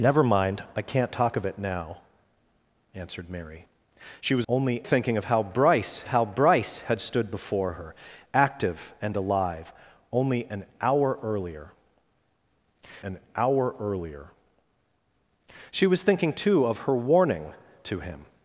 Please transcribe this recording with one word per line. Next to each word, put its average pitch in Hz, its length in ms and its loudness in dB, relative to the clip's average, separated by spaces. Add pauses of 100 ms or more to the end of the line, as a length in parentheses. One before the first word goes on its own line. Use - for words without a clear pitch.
"Never 139 220 6
mind; 98 400 2 (120)
I 110 60 -2
can't 123 300 -2
talk 120 240 0
of 98 100 -2
it, 98 140 -6
now," 90 380 -6 (960)
answered 90 340 -12
Mary. 82 380 -12 (520)
She - 140 -2
was 120 140 0
only 123 360 0
thinking 120 340 0
of 101 80 0
how 113 180 2
Bryce 123 640 2
how 123 180 2
Bryce 127 640 2
had 110 120 0
stood 110 300 -4
before 95 440 -4
her, 85 200 -14 (400)
active 131 680 2
and 104 160 -4
alive, 95 560 -2 (400)
only 123 380 0
an 101 160 -10 (160)
hour 135 400 2
earlier 90 480 -6 (1300)
an 92 160 -10 (160)
hour 131 420 0
earlier; 85 500 -6 (1400)
she - 160 4
was 180 160 2
thinking, 175 300 2
too, 175 320 4
of 113 140 0
her 139 140 0
warning 123 600 2 (300)
to 92 160 -6
him. 80 260 -12 (180)